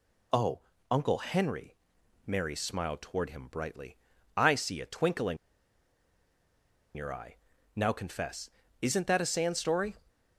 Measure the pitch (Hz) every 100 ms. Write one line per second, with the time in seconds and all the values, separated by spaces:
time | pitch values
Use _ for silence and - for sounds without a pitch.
0 | _ _ _ 123 104 - _ _ _ 135
1 | 143 92 - 180 180 - - _ _ _
2 | _ _ - 98 80 73 - 95 82 73
3 | - 92 82 76 64 80 78 - 67 -
4 | _ _ _ - 139 135 - 151 - -
5 | 170 175 107 80 _ _ _ _ _ _
6 | _ _ _ _ _ _ _ _ _ 73
7 | 71 64 57 - _ _ _ - 107 110
8 | 95 - 82 - - _ _ _ 131 190
9 | 180 185 170 - 170 170 - 170 208 -
10 | _ _ _